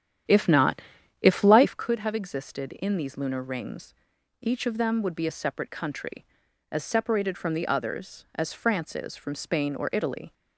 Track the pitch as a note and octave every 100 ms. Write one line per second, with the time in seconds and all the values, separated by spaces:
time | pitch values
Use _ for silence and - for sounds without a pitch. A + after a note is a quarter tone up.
0 | _ _ - G3+ - C#3+ C#3+ D3 - -
1 | _ _ F#3+ - G3+ A3 C#4+ - - A3+
2 | G#3+ A3 F#3 C3+ - - C3+ - G3+ G3
3 | C#3 C#3 C3+ C3 C3 B2+ G#2 A#2 - _
4 | _ _ _ _ A3+ B3 B3 A3 A3+ A3+
5 | G3+ E3+ D#3+ - D3 - C#3+ - C#4 -
6 | - - _ _ _ _ _ D#3 - A3+
7 | - G#3+ G3 F3+ E3+ D#3+ - C3+ A#2 -
8 | F#3+ - _ - D#3+ - A#3+ G3 D#3+ -
9 | - - - D3 - D#3 C#3+ C#3+ C#3 G#3
10 | D#3 - - _ _